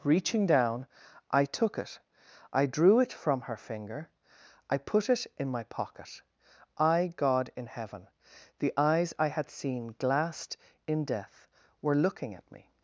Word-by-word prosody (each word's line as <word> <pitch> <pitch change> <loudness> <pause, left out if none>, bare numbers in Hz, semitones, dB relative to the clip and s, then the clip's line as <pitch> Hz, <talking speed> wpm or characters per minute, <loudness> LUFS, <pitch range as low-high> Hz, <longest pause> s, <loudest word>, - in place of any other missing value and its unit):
Reaching 185 +7 +3
down, 125 -4 +3 0.4
I 140 0 +5
took 215 +10 -1
it. - - -7 0.5
I 135 +2 +4
drew 170 - +6
it 255 - +2
from 140 -4 0
her 115 -1 -7
finger; 110 +9 -9 0.6
I 140 - +1
put 210 - +1
it 250 0 +2
in 135 -1 -3
my 120 -2 -3
pocket; - - -9 0.5
I 165 +3 +3
God 130 -2 +2
in 125 - -7
heaven! 105 -5 -10 0.5
The - - +1
eyes 160 +3 +3
I 155 - +4
had 150 -1 -4
seen 120 -5 -6
glassed 145 +5 -1 0.3
in 155 0 0
death 110 -8 -7 0.3
were 145 -1 +2
looking 185 +7 0
at - - -20
me. - - -22
145 Hz, 155 wpm, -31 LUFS, 125-165 Hz, 0.6 s, drew